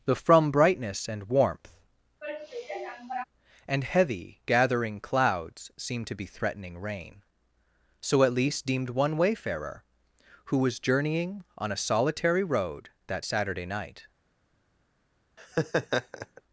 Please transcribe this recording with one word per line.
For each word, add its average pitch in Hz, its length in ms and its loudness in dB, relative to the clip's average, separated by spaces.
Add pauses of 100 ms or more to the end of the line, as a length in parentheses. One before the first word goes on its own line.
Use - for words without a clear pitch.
The 131 100 4
from 160 340 6
brightness 139 580 2
and 104 220 -8
warmth, 120 500 0 (1900)
and 139 160 -2
heavy, 107 600 0
gathering 120 560 2
clouds 101 720 0
seemed 120 320 -8
to 107 80 -6
be 98 100 -8
threatening 92 520 -6
rain; 101 440 -10 (760)
so, 135 240 4
at 127 80 4
least, 127 320 0
deemed 131 240 -2
one 139 300 0
wayfarer, 101 680 -2 (640)
who 139 120 0
was 131 220 2
journeying 160 640 0 (140)
on 107 120 -2
a 98 140 -4
solitary 156 600 2
road 98 480 -2 (160)
that 95 180 -4
Saturday 95 420 -2
night. 95 420 -8 (2500)